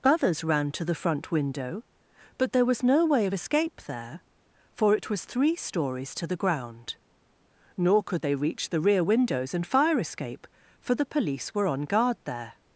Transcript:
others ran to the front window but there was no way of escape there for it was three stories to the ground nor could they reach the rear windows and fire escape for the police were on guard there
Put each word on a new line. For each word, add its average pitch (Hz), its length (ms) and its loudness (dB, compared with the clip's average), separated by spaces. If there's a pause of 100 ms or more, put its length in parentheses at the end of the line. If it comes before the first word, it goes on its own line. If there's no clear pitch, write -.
others 185 400 2
ran 147 280 2
to - 120 -6
the 160 120 0
front 156 360 -2
window 143 520 -2 (560)
but 262 140 0
there 254 120 4
was 240 160 0
no 277 240 4
way 262 220 2
of 185 80 -2
escape 302 480 -2
there 120 420 -10 (480)
for 214 240 4
it 214 160 -4
was 202 140 -4
three 302 320 0
stories 135 580 -4
to - 100 -6
the 170 120 -4
ground 123 600 -4 (800)
nor 185 280 4
could 165 180 -4
they 143 140 0
reach 143 340 -2
the 160 120 0
rear 190 220 2
windows 175 520 0
and 175 120 -2
fire 294 320 2
escape - 480 -8 (340)
for 247 140 0
the 277 120 0
police 160 480 -2
were 202 120 0
on 143 180 0
guard 220 400 0
there 120 320 -8 (180)